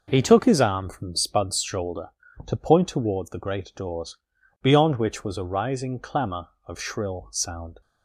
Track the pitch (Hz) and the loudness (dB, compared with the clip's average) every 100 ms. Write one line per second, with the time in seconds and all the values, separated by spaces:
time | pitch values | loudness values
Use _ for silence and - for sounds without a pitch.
0 | - 135 - 226 262 170 113 95 95 - | 2 2 6 6 8 4 4 0 -6 -10
1 | 92 82 - 104 95 - - 98 87 85 | -8 -4 0 0 0 -4 -4 -6 -6 -8
2 | 82 _ _ - - 120 - 165 180 143 | -12 _ _ -20 -8 -8 6 6 6 -2
3 | 110 95 90 95 101 101 92 - 95 82 | -2 -4 -6 -10 -6 -8 -8 -10 -8 -8
4 | 82 - _ _ _ _ 131 147 160 120 | -10 -16 _ _ _ _ 4 4 4 2
5 | 110 - 107 98 90 95 117 135 131 123 | -2 -2 -8 -8 -4 -4 -4 -6 -6 -10
6 | - 147 113 87 80 _ - 85 - - | -6 -4 -4 -6 -10 _ -16 -12 -10 -6
7 | 101 92 - - - 85 82 82 _ _ | -6 -6 -10 -8 -8 -8 -12 -16 _ _